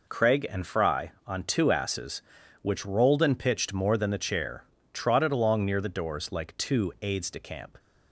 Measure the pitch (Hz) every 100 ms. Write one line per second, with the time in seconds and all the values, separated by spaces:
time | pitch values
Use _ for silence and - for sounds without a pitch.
0 | _ - 117 143 - 95 87 110 98 67
1 | 76 _ - 92 85 - 156 78 65 -
2 | 62 - _ - - _ 98 98 98 98
3 | 127 147 151 123 131 113 - 98 98 113
4 | 104 101 - 92 64 60 _ _ _ -
5 | 123 123 151 135 110 110 98 98 98 92
6 | 82 76 - 85 82 - - 135 92 -
7 | 101 98 90 - - 76 - - _ _
8 | _